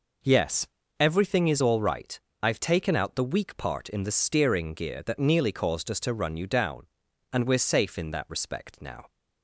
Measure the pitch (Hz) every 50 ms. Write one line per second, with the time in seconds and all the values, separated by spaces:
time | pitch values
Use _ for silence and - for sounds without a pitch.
0 | _ _ _ _ _ 135 131 117 80 - - - - _ _ _ _ _ _ _
1 | 147 156 160 196 208 - - 180 175 165 151 131 139 120 117 110 107 92 67 58
2 | - - - - _ _ _ _ - 110 113 - - - 170 185 - - 170 110
3 | 95 - _ - 127 127 151 214 202 - - - - 95 73 65 - - 104 101
4 | 95 104 - - - - - 151 147 131 104 87 80 80 80 - 85 73 62 69
5 | - - 107 - 139 143 160 170 143 107 - - 101 85 82 85 - - 104 -
6 | - 127 117 110 90 80 80 82 92 98 - 123 110 80 67 60 - _ _ _
7 | _ _ _ _ _ _ - 127 117 123 131 127 - - - 139 107 - - -
8 | 82 80 78 76 - _ 80 - - _ 69 - - - - _ - 65 60 57
9 | - _ _ _ _ _ _ _